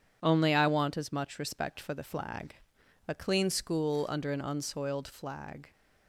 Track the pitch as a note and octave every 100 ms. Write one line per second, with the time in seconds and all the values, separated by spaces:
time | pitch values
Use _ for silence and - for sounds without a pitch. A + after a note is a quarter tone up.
0 | _ _ E3 D#3+ D#3 D3 D3+ D3+ C#3+ D#3
1 | D3 D3 C#3 - D3 - D3 - - C#3+
2 | C#3 D#3 - A#1 - - _ _ _ _
3 | - D3+ - F#3+ F#3+ - - D#3+ D3+ D3
4 | D3 D3+ C#3+ C#3+ C3+ D3 C#3+ D3 C#3 C#3
5 | C#3 - C#3+ C#3+ D3 C#3+ C#3+ _ _ _